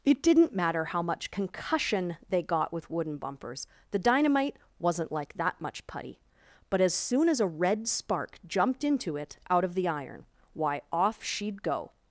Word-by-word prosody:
It 285 -1 +4
didn't 330 -5 +7
matter 165 -3 +1
how 175 +1 -1
much 170 0 -3
concussion 195 - -2
they 180 -2 +2
got 165 -1 -1
with 165 -2 -7
wooden 160 -2 -3
bumpers, 135 -2 -9 0.2
the 200 - 0
dynamite 275 +5 +3 0.2
wasn't 170 -1 0
like 150 -2 -5
that - - -2
much - - -8
putty; - - -11 0.5
but 190 -1 +2
as 185 -2 +5
soon 280 - +4
as 310 -6 +3
a 215 - +4
red 185 +6 0
spark - - +1
jumped 260 +2 +1
into 270 - 0
it 145 0 -9
out 180 0 +4
of 180 -1 -2
the 185 -1 0
iron, 145 -6 -5 0.3
why, 145 -2 -1
off 195 +6 +1
she'd 205 -1 -4
go." - - -3
180 Hz, 180 wpm, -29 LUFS, 165-235 Hz, 0.5 s, didn't